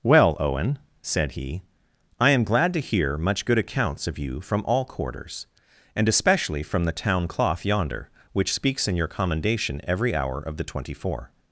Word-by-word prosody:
"Well, -, -, +7 dB
Owen," 80 Hz, -, -1 dB, 0.2 s
said -, -, 0 dB
he, 70 Hz, +8 st, -7 dB, 0.6 s
"I 130 Hz, +4 st, +7 dB
am 130 Hz, -5 st, +5 dB
glad 120 Hz, -, +3 dB
to 165 Hz, -, +1 dB
hear 80 Hz, -, 0 dB
much 95 Hz, +4 st, 0 dB
good 120 Hz, -2 st, +3 dB
accounts 110 Hz, -, -1 dB
of -, -, -5 dB
you 65 Hz, -3 st, -5 dB
from 105 Hz, +2 st, -2 dB
all 130 Hz, +3 st, +2 dB
quarters, -, -, -8 dB, 0.5 s
and 110 Hz, 0 st, +2 dB
especially 110 Hz, -, +4 dB
from 85 Hz, +2 st, -1 dB
the 85 Hz, -, +1 dB
town 90 Hz, -2 st, 0 dB
cloth 80 Hz, +2 st, -1 dB
yonder, 100 Hz, -6 st, -1 dB, 0.2 s
which 95 Hz, -, +1 dB
speaks 135 Hz, -5 st, +1 dB
in 95 Hz, -, 0 dB
your 80 Hz, -2 st, 0 dB
commendation 90 Hz, -3 st, -1 dB
every 105 Hz, +7 st, 0 dB
hour 65 Hz, +1 st, -2 dB
of 75 Hz, +1 st, -8 dB
the -, -, -4 dB
twenty -, -, -7 dB
four. -, -, -6 dB
95 Hz, 180 wpm, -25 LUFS, 80-115 Hz, 0.6 s, Well